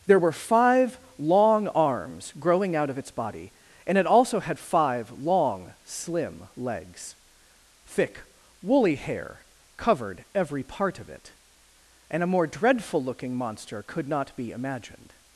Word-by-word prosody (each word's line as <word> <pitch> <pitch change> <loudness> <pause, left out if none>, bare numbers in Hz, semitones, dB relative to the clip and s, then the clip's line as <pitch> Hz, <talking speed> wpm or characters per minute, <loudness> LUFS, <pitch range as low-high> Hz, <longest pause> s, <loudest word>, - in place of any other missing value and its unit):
There 195 -1 +8
were 175 -2 +3
five 245 - +4 0.2
long 205 +7 +5
arms 120 - -1
growing 175 +3 +2
out 150 -1 0
of 135 - -7
its 135 - -9
body, - - -8 0.3
and 175 +3 +2
it 190 -3 +4
also 230 +3 +6
had 160 -3 -5
five 125 -9 0
long, 135 - 0
slim 170 -1 -6
legs. 105 -8 -9 0.7
Thick, - - -2 0.4
woolly 265 +9 +4
hair - - -9 0.3
covered - - -1
every 145 -9 -2
part 195 +6 -4
of - - -17
it, - - -19 0.8
and 155 +3 -1
a - - 0
more 180 -2 +2
dreadful 210 - +1
looking 125 0 -7
monster 110 -4 -7
could 160 +7 -7
not 140 -3 -3
be 120 -4 -8
imagined. 130 +2 -10
160 Hz, 140 wpm, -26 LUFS, 130-195 Hz, 0.8 s, There